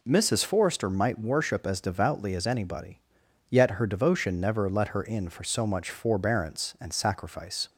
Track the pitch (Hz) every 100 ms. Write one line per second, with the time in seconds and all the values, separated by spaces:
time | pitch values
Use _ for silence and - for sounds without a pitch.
0 | 113 170 - 107 - 208 196 - 98 95
1 | 113 113 110 143 - 101 - 95 98 90
2 | 117 147 101 92 101 123 90 85 - -
3 | _ _ _ _ _ 123 127 98 113 98
4 | 147 180 101 90 95 110 98 101 104 101
5 | - 110 87 - - - 110 95 - -
6 | 117 104 101 113 80 - - - 80 -
7 | 110 90 80 - 90 - -